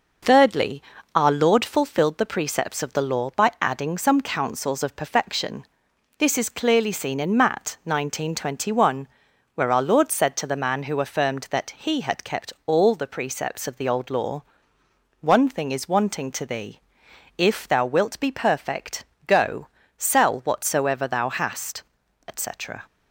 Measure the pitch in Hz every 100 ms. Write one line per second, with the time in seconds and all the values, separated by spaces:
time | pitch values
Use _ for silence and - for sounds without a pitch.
0 | _ _ - 262 269 151 - 143 - -
1 | _ - 147 143 156 226 - 302 285 -
2 | 156 156 - - 151 - - - 143 -
3 | 139 127 127 - 220 - - 131 147 175
4 | - 277 - - 135 127 143 139 143 -
5 | 151 - - - - 143 - _ _ _
6 | _ _ 294 - 233 - 240 233 214 185
7 | 139 135 156 226 247 - - - - 151
8 | 147 - 156 165 147 139 208 220 180 135
9 | 139 _ _ _ _ - 127 123 139 254
10 | - - 143 - 139 139 131 135 139 143
11 | 139 - 139 135 - 135 - - - 302
12 | 156 - - 143 - - - 160 208 190
13 | 143 - 135 - 131 - - 127 131 123
14 | 127 131 117 143 _ _ _ _ _ _
15 | _ _ 151 202 269 - 143 135 - 185
16 | 208 - 135 - 135 117 107 - _ _
17 | _ - _ - 180 - - 131 123 147
18 | 214 - 269 262 220 151 - 139 - -
19 | - _ - 190 113 - - _ _ _
20 | - 269 185 127 151 - - 151 139 131
21 | 135 123 123 - 113 - - - _ _
22 | _ _ - - - - - 110 - _
23 | _